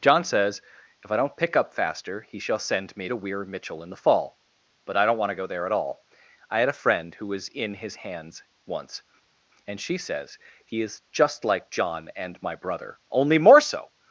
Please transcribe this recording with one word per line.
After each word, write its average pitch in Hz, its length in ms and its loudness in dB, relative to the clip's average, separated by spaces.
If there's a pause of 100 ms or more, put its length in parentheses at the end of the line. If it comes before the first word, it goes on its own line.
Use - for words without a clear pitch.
John 151 220 6
says 104 380 0 (420)
if 98 80 -8
I 107 60 0
don't 139 200 -2
pick 165 180 -2
up 131 180 2
faster 92 480 -4
he - 180 -14
shall 110 200 -2
send 95 380 -4
me 92 120 -8
to 120 80 -2
Weir 98 280 -6
Mitchell 92 380 -10
in 87 80 -14
the 92 60 -12
fall. 90 420 2 (480)
But 95 100 -4
I 101 100 6
don't 113 120 2
want 104 120 0
to 92 60 -6
go 92 100 -6
there 90 200 -4
at 98 60 0
all. 80 280 -2 (500)
I 110 80 -2
had 127 120 4
a - 140 -12
friend 87 300 2
who 107 140 -10
was 98 200 -6
in 110 260 -6
his 98 220 -10
hands 82 460 -12 (240)
once, 76 380 -10 (640)
and 101 120 -10
she 180 180 -6
says 71 380 -8 (300)
he 110 160 -4
is 107 180 -8 (120)
just - 320 0
like 98 260 0
John 82 460 -4
and 92 260 -10
my 85 140 -6
brother, 87 420 -8 (140)
only 143 260 4
more 196 220 10
so! - 320 -6 (180)